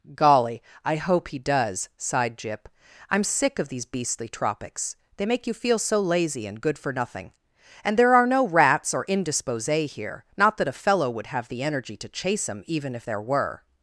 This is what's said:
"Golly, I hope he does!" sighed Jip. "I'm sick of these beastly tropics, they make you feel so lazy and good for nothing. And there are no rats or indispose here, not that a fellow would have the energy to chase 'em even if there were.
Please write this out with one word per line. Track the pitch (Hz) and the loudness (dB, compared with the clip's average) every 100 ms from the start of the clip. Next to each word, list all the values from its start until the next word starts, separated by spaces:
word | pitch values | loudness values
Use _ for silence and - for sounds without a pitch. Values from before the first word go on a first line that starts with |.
| - | -20
"Golly, | 139 151 139 117 113 _ - | 4 6 6 4 -6 _ -10
I | - | -4
hope | 156 165 180 - | -4 2 0 0
he | 139 | -6
does!" | 127 139 117 92 - | 0 0 0 -4 -8
sighed | _ - 135 120 | _ -4 -2 -2
Jip. | 117 113 107 - _ _ - - | -4 -10 -10 -12 _ _ -20 -2
"I'm | 196 | -2
sick | 202 - 277 - | 0 0 0 -2
of | 147 | -6
these | 131 | -6
beastly | 117 127 120 - 117 | -8 -6 -6 -6 -8
tropics, | - 113 104 - - - - _ - | -2 -2 -2 -10 -8 -8 -10 _ -6
they | 202 | -2
make | 247 | -2
you | - | -4
feel | 220 240 226 | -4 0 0
so | - 214 | 2 0
lazy | 190 175 170 139 104 | 2 0 0 -4 -8
and | 107 | -4
good | 156 147 | -4 -2
for | 143 | -6
nothing. | 127 120 95 92 _ _ _ _ - | -4 -6 -8 -14 _ _ _ _ -8
And | 202 214 | -2 4
there | 247 | 6
are | 247 | 6
no | 247 262 196 | 6 2 4
rats | 165 139 151 - | 6 6 6 0
or | 135 | -4
indispose | 156 196 165 143 - 117 110 | 0 -2 0 -4 -4 -4 -2
here, | 156 151 - 104 - _ | -2 -2 -6 -10 -10 _
not | - 208 214 | 2 2 2
that | 160 | -6
a | - | -2
fellow | - 196 131 | 0 2 0
would | 113 104 | -4 -6
have | 135 117 | -8 -6
the | 120 | -6
energy | 147 143 117 104 | -4 -4 -6 -14
to | 110 | -12
chase | - 185 214 - | -6 -4 -2 -4
'em | 104 | -8
even | 90 160 139 | -6 -6 -4
if | 120 | -8
there | 123 104 | -6 -6
were. | 107 139 95 - _ _ | -2 -2 -2 -8 _ _